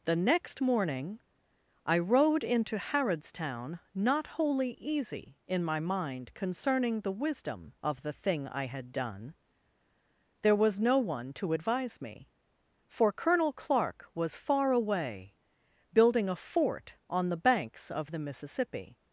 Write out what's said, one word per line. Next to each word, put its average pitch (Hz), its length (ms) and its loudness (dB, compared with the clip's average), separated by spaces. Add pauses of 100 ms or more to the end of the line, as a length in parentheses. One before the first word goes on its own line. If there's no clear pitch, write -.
The 165 100 2
next 220 460 0
morning 196 580 0 (680)
I 165 140 2
rode 277 440 4
into 233 340 0
Harrodstown 165 1000 -2 (140)
not 254 340 0
wholly 269 440 0
easy 233 680 -6 (100)
in 180 160 0
my 156 160 0
mind 156 540 -4
concerning 233 680 -2
the 190 100 -2
wisdom 190 720 -6
of 147 180 -2
the 151 120 -6
thing 151 340 -4
I 135 180 -6
had 127 260 -10
done. 120 440 -6 (1040)
There 214 140 6
was 202 240 2
no 240 180 4
one 139 360 -2
to 165 200 -2
advise 226 500 -2
me, - 280 -12 (580)
for 214 240 4
Colonel 330 420 2
Clark - 600 0
was 165 220 -2
far 277 340 2
away, 175 640 0 (580)
building 226 360 6
a 180 80 -2
fort - 600 -2 (140)
on 180 180 0
the 170 80 0
banks 170 540 0
of 156 220 -4
the 160 80 -4
Mississippi. 143 800 -6 (140)